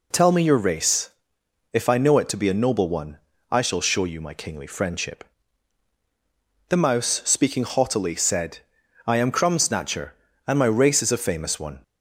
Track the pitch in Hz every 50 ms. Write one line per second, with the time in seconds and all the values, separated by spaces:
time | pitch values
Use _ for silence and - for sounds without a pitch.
0 | _ _ - - 175 180 180 175 165 156 147 120 98 95 82 78 - - - -
1 | - - _ _ _ _ _ _ _ _ _ _ _ _ - 113 - - 123 123
2 | 135 147 147 123 92 - - 98 104 98 92 104 120 127 120 104 95 82 85 78
3 | 73 76 73 - _ _ _ _ _ _ - 123 127 - 98 87 - - - 104
4 | 95 90 80 80 78 73 73 - - 85 78 73 71 73 - - 104 90 85 -
5 | - - - _ - _ _ _ _ _ _ _ _ _ _ _ _ _ _ _
6 | _ _ _ _ _ _ _ _ _ _ _ _ _ _ 180 180 165 139 120 120
7 | 117 - - - - - - - 143 135 - 131 120 - - 131 131 - - 110
8 | 95 87 80 - - - 101 87 85 80 - - _ _ _ _ _ _ _ -
9 | - 117 117 117 120 127 - - 175 175 180 160 - - 113 95 73 - - 85
10 | 71 71 _ _ _ _ _ _ _ - 139 143 131 113 110 117 135 143 143 -
11 | 113 104 120 113 - 101 87 78 78 78 - - 78 76 73 69 _ _ _ _